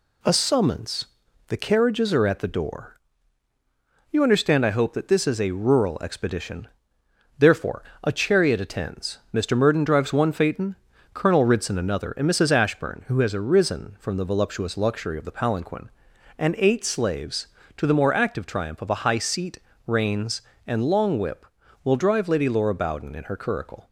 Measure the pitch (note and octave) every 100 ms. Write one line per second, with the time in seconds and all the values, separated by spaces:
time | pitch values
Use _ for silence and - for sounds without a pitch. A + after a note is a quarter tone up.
0 | _ _ G#3 F3 - C#4 E3 F2 A2 -
1 | - _ _ _ _ A2+ - G#3+ A#3+ A3
2 | A3 D3+ G#2 G2 G2 F2+ D2+ - - _
3 | _ _ _ _ _ _ _ _ _ _
4 | _ D4+ C#4 G#3 - D3 A#2 A2 A2+ B2
5 | - F#3+ D3 A2 G2 F#2 A2 C3+ G2 D#2
6 | F2+ - - F2 - E2+ - _ _ _
7 | _ _ _ - D3 D#3+ - - - -
8 | D3+ - - G3+ E3 G#2+ G2 - E2 -
9 | - - _ A2 - B2 C#3 D#3 D3+ D3
10 | C3+ C#3 D#3 D3+ D#3 D3+ G3 F#3+ _ _
11 | _ - G3 E3+ A#2+ A#2 - F#2 F2+ G2+
12 | - - D3 F3 D#3 C3+ G#2+ - B1 -
13 | - B2+ A#2 G2 G#2+ F#3+ F3+ D#2 A1+ G2+
14 | - F#2+ F2+ G2+ G2+ - F2+ - A2 -
15 | - D#2 D2 - A#2+ F#2+ E2 - - _
16 | _ _ - - D#3 - F#3+ A#3 - -
17 | A2 D2 D2+ - - _ - - D3+ D3+
18 | C#3 D#3+ A#3+ - G2 G2 D#2+ D#2+ G#2 G2+
19 | B2 A#2 - - F3+ - _ _ - A2+
20 | G#2+ G#2 A2+ - _ _ - A#2 B2+ G3+
21 | G#3+ C3+ F2+ - _ _ _ _ C3+ C3+
22 | F#3+ G#3+ F3+ D#3+ C#3 A2+ G#2+ F2+ E2 D2+
23 | C#2+ D2+ - G2 - E2 - A1+ _